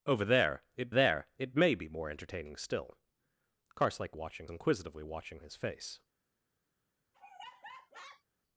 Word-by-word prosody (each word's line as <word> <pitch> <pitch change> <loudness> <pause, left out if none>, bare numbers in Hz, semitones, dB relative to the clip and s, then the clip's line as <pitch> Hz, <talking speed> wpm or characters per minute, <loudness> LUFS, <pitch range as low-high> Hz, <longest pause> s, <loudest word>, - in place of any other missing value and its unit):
over 130 -8 +3
there 125 +4 +5
it 125 -2 -6
there 135 +2 +5
it 130 0 -6
may 175 +1 +7
be 80 - -7
more 80 0 -7
entertaining 75 0 -9
still!" - - -5 0.8
Karslake - - 0
watching - - -10
inquisitively 80 -2 -2
watching 80 +1 -10
his - - -16
face. 470 -1 -7
110 Hz, 110 wpm, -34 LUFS, -, 0.8 s, may